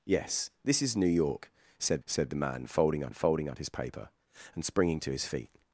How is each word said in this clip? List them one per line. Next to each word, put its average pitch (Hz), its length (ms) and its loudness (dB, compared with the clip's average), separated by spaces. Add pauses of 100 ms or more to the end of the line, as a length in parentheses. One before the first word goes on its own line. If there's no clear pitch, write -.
"Yes, - 440 0 (140)
this 143 180 2
is 123 160 -2
New 90 120 4
York," 82 420 2 (260)
said 76 260 0
said 73 240 -2
the 73 80 -6
man, 64 300 -2
folding 78 360 2
up 62 120 -8
folding 80 360 2
up 65 120 -10
his 65 100 -8
paper, 62 400 -8 (460)
and 82 100 -6
springing 85 360 2
to 69 120 -4
his 65 140 -4
feet. 62 260 -6 (240)